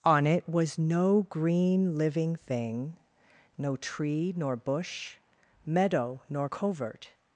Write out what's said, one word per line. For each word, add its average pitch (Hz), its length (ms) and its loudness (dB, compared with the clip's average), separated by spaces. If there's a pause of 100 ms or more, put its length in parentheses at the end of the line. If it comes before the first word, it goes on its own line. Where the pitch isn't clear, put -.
On 147 220 6
it 165 240 2
was 165 300 0
no 180 500 2
green 175 640 2
living 160 400 0
thing 123 640 -6 (600)
no 139 180 -4
tree 156 640 -4
nor 139 180 -2
bush, - 640 -6 (480)
meadow 156 640 0
nor 143 180 -2
covert. 147 680 -6 (240)